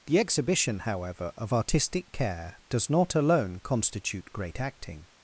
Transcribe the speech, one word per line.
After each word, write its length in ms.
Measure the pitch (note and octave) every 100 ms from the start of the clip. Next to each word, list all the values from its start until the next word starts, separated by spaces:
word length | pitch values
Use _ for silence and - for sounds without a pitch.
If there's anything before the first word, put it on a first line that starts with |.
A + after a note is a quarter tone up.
The 140 | - E3
exhibition, 640 | G#3+ - B2+ - - G2+
however, 520 | A2+ F#2+ F2+ F2+ F2 -
of 160 | G#2+
artistic 600 | A#2 - D#3 - - -
care 480 | - A#2 E2+ E2+ - -
does 200 | A#2 -
not 240 | D#3 F3+
alone 460 | D#3+ D3 E3+ F#2+ F2+
constitute 720 | - B2 - G#2+ - G2 -
great 280 | - F2+ -
acting. 460 | C3 - - D#2 D#2+ _